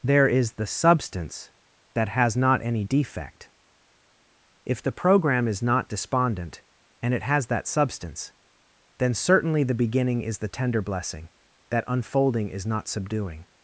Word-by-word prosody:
There 140 +1 +6
is 125 -3 +2
the 110 - -4
substance 105 - +1 0.4
that 110 -3 0
has 120 +1 +2
not 130 0 +3
any 115 -2 -2
defect. 135 +6 -3 1.1
If - - -3
the - - -1
program 155 -10 +4
is 105 -2 -3
not 120 +2 +1
despondent 105 - -2 0.4
and 120 +1 0
it 125 - -1
has 145 -3 +1
that - - -2
substance 125 - -2 0.6
then 125 -1 +1
certainly 160 - +3
the 130 -1 0
beginning 120 +1 +1
is 110 -3 -5
the 105 - -4
tender 120 0 -2
blessing 90 -4 -6 0.4
that 115 -1 0
unfolding 125 -3 0
is 95 +2 -8
not 110 -1 -3
subduing. 95 -5 -5
120 Hz, 145 wpm, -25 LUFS, 105-130 Hz, 1.1 s, There